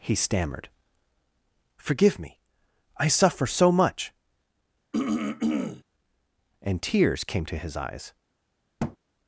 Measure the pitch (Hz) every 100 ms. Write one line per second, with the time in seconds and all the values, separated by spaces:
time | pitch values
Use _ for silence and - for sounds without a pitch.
0 | - 107 - 98 78 64 - _ _ _
1 | _ _ _ _ _ _ _ _ - 139
2 | 202 - 76 _ _ _ _ _ _ -
3 | 151 - 190 - 135 - 180 180 165 -
4 | - _ _ _ _ _ _ _ _ -
5 | 135 80 71 - 76 73 64 64 _ _
6 | _ _ _ _ _ _ 98 90 - 208
7 | 139 67 - 92 80 78 85 76 64 -
8 | - _ _ _ _ _ _ _ - -
9 | _ _